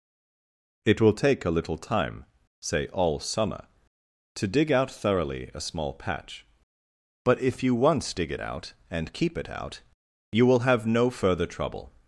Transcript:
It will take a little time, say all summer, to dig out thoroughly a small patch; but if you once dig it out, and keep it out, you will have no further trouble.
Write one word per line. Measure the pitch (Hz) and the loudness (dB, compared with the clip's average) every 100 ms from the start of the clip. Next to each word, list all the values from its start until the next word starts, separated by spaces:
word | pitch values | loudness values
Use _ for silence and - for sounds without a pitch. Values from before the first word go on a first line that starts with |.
| _ _ _ _ _ _ _ _ | _ _ _ _ _ _ _ _
It | - 101 | 2 6
will | 110 | 6
take | 104 143 123 | 6 2 2
a | 90 | 0
little | 82 80 80 | -2 -2 -8
time, | - 107 65 55 - _ _ _ | -4 -2 -2 -8 -20 _ _ _
say | - 78 69 | -4 -4 -4
all | 95 85 71 | 0 0 0
summer, | - - 101 - - _ _ _ _ _ _ | -6 -2 -2 -4 -14 _ _ _ _ _ _
to | - 104 | -6 0
dig | 127 156 | 0 2
out | 143 131 | 2 0
thoroughly | - 107 92 73 65 64 | -2 0 0 0 -6 -10
a | 76 | -10
small | - 85 73 | -8 -6 -6
patch; | - - 78 - - _ _ _ _ _ _ _ _ | -6 -8 -8 -10 -20 _ _ _ _ _ _ _ _
but | - 123 | 0 2
if | 127 - | 0 0
you | 127 | 0
once | 120 139 147 - | 4 4 2 -4
dig | - 78 | -6 -6
it | 64 | -6
out, | 55 67 - _ _ | -8 -10 -12 _ _
and | 82 80 | -6 -6
keep | - 170 82 | -2 -2 -2
it | - | -10
out, | - - - _ _ _ _ _ | -10 -10 -12 _ _ _ _ _
you | 107 123 | 4 6
will | 127 | 6
have | 131 123 110 | 4 2 2
no | 117 123 | 2 2
further | - 98 87 85 | 2 2 2 -2
trouble. | - 71 50 - _ | -4 -6 -6 -16 _